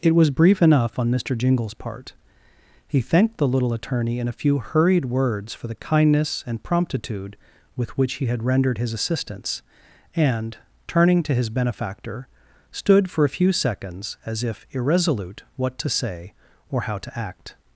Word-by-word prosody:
It 165 -1 +4
was 165 -3 +6
brief 175 +7 +5
enough 135 -8 +5
on 120 -1 +1
Mister 125 +1 -1
Jingle's 120 -3 0
part. - - -11 0.7
He 140 -3 +1
thanked 205 - +3
the 145 - +2
little 125 -1 +1
attorney 115 +1 -2
in 120 -1 -3
a 120 - -3
few 145 +4 +1
hurried 160 - +2
words 120 -4 -2
for - - -9
the 115 - -7
kindness 155 +1 +2
and 115 -2 -6
promptitude 120 - -3 0.4
with 120 -4 -4
which 130 -1 +1
he 140 - -3
had 120 -1 -2
rendered 130 -1 +1
his 120 -1 -2
assistance, 110 - -3 0.5
and, 115 -8 0 0.3
turning 175 +1 +5
to 145 -4 -1
his 120 -2 -1
benefactor, 120 0 -4 0.4
stood 195 -2 +4
for 155 -2 +3
a 140 - -2
few 185 +1 +3
seconds 100 - -3
as 115 +1 -4
if 115 -4 -5
irresolute 135 - 0
what 130 -1 -3
to 150 - -3
say 95 -8 -3 0.4
or - - -1
how - - -4
to - - -10
act. - - -9
130 Hz, 170 wpm, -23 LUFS, 115-155 Hz, 0.7 s, was